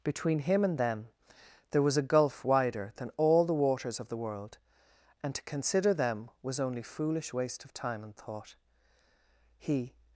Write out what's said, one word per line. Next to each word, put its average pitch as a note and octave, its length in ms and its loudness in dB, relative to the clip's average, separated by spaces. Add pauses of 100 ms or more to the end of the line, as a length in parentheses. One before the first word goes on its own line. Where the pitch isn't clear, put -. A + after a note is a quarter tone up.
Between D#3 360 0
him F#3 240 2
and F3+ 140 0
them A2+ 320 -2 (600)
there D3 120 4
was C#3+ 140 4
a C#3 120 2
gulf D3+ 360 4
wider A#2+ 520 2
than - 220 -8
all D#3+ 280 6
the E3 160 0
waters C3 380 0
of A2+ 100 -10
the A#2 80 -4
world, G#2+ 400 -8 (640)
and C#3 140 -6
to - 80 -10
consider F#3+ 500 0
them A#2+ 360 0 (120)
was C3 180 -4
only B2+ 220 -2
foolish D#3 520 -4
waste B2+ 300 -4
of C3 100 -20
time A#2 300 -6
and G#2+ 120 -14
thought. - 400 -10 (1040)
He C3 340 -4 (220)